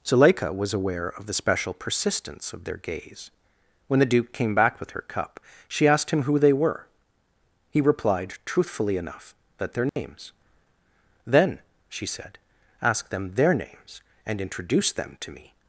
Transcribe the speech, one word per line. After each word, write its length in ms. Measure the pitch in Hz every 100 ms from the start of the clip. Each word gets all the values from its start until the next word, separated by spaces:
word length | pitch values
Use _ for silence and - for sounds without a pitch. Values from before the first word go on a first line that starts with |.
Zuleika 480 | - 123 147 190 87
was 200 | 95 101
aware 400 | 101 95 87 87
of 140 | - 104
the 60 |
special 400 | 95 - 90 -
persistence 800 | - - - 202 - - - -
of 100 | -
their 140 | 90 85
gaze. 520 | - 80 - - - _ _ _ _ _ _
When 120 | 135
the 60 | 135
Duke 260 | 120 120
came 240 | - 113 104
back 240 | 113 -
with 120 | -
her 120 | -
cup, 360 | - 104 - - - - _
she 200 | - 147
asked 240 | 151 -
him 100 | 156
who 180 | 127 147
they 140 | 143
were. 340 | 139 156 82 - _ _ _ _ _ _ _ _
He 120 | 151
replied, 520 | 143 151 113 92 92 - -
truthfully 520 | - 170 - 104 95
enough, 380 | 82 - - _ _ _
that 160 | 95
their 120 | - 127
names. 460 | - 78 73 - _ _ _ _ _ _ _ _ _ -
"Then," 340 | 135 180 - _ _ _
she 160 | - 98
said, 320 | - - - _ _ _ _
"ask 280 | 120 110 -
them 240 | 95 95
their 200 | 95 156
names, 480 | 143 - - - - _ _ -
and 140 | 107
introduce 520 | 92 - 87 113 -
them 260 | - 67 73
to 120 | -
me." 220 | 71 - _